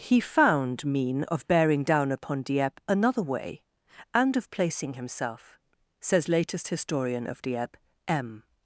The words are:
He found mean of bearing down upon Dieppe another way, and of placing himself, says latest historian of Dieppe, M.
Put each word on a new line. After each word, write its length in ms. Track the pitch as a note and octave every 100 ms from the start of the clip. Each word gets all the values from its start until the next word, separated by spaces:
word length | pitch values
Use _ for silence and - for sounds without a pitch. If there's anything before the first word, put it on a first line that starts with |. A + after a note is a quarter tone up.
He 180 | - B3
found 640 | - - C#4+ D3 C3 B2+
mean 420 | D3 C#3 B2+ C3+
of 220 | - D#3 -
bearing 360 | E3+ D#3+ C#3+
down 280 | C#3 D3+ C#3
upon 300 | C3+ - C#3
Dieppe 400 | C3+ C#3 C3+ - -
another 340 | G3 A#3 B3+
way, 400 | D#3 C3 E2+ - _ _ _ - -
and 200 | A#3 C4
of 140 | B3+ -
placing 460 | - F3 - C#3
himself, 640 | C3 B2 - B2 A2 - _ _ _ _ _
says 280 | - F#3 D#3
latest 420 | E3+ E3 F#3+ -
historian 580 | E3 - D3 B2+ B2 A#2+
of 120 | -
Dieppe, 340 | C3 A#2+ A#2+ - _ _ -
M. 360 | D#3 A#2+ G#2+ _ _